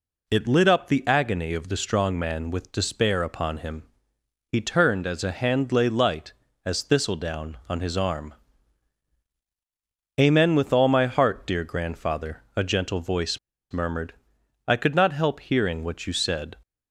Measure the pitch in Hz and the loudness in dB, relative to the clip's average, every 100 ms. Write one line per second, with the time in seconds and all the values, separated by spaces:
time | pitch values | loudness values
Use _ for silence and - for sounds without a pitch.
0 | _ _ _ 110 113 143 185 175 - 139 | _ _ _ 0 4 4 6 4 2 0
1 | - 143 123 90 80 82 90 98 - 104 | 4 2 2 -2 -2 -4 -4 -6 0 0
2 | 98 90 82 80 82 90 - - - - | 2 0 -2 -4 -4 -6 -4 -6 -6 0
3 | 110 95 85 - 80 78 80 78 - _ | 0 2 -2 -4 -4 -4 -8 -10 -14 _
4 | _ _ _ _ _ 117 107 170 165 98 | _ _ _ _ _ -4 -2 2 2 0
5 | 90 87 95 90 123 131 131 123 120 113 | -4 -4 -6 -2 0 0 0 2 2 2
6 | 120 78 - _ _ _ 92 87 - 139 | 0 0 -12 _ _ _ -6 -6 0 0
7 | - 87 80 78 78 80 - 87 90 87 | 2 -4 -6 -6 -10 -14 -8 -4 -2 -2
8 | 95 78 78 - _ _ _ _ _ _ | -2 -4 -8 -18 _ _ _ _ _ _
9 | _ _ _ _ _ _ _ _ _ _ | _ _ _ _ _ _ _ _ _ _
10 | _ - 143 156 170 156 135 127 131 131 | _ 2 4 6 4 4 4 4 4 4
11 | 127 123 127 - - 87 80 90 85 82 | 2 2 2 0 -4 -4 -2 -4 -4 -4
12 | 85 78 80 78 _ - 95 98 90 92 | -4 -4 -6 -12 _ -4 0 -2 0 -4
13 | 82 90 82 - _ _ _ 87 85 82 | -2 -2 -2 -6 _ _ _ -4 -2 -4
14 | 80 _ _ _ _ _ - 120 156 147 | -8 _ _ _ _ _ -2 0 0 2
15 | 185 143 156 143 - 131 98 80 82 87 | 0 2 -2 -4 -2 0 0 -2 -6 -6
16 | - 85 - 80 78 - _ _ _ | -6 -4 -2 -4 -6 -14 _ _ _